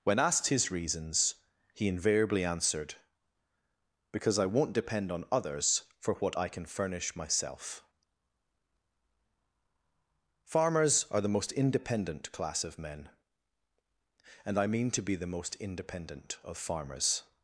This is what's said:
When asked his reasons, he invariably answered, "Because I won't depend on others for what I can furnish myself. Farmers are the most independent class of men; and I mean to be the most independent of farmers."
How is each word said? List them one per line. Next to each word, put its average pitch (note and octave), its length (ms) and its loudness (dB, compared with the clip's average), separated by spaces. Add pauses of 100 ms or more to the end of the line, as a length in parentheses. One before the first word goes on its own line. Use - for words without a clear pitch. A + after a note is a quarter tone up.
When G#2 160 6
asked E3+ 280 2
his C3 240 2
reasons, E2 640 0 (380)
he G#2+ 140 0
invariably G2+ 560 4
answered, E2+ 520 -2 (1160)
"Because G#2 280 2
I G2 60 4
won't A#2 280 2
depend G#2 380 0
on E2+ 200 -4
others D2+ 520 0 (160)
for G2+ 160 0
what - 220 0
I F2+ 120 0
can F2 180 -8
furnish F#2 500 -4
myself. - 680 -6 (2500)
Farmers D#3+ 680 4
are G#2 100 2
the G2+ 60 0
most G#2 240 0
independent A#2+ 800 0
class D#2+ 320 -4
of E2 140 -8
men; D2+ 320 -10 (1400)
and G2+ 120 0
I G2+ 100 4
mean A#2 240 0
to G#2+ 100 -2
be G2 140 0
the F2 100 -6
most F2 300 -6
independent F2 880 -10
of - 140 -10
farmers." C#2+ 680 -4 (200)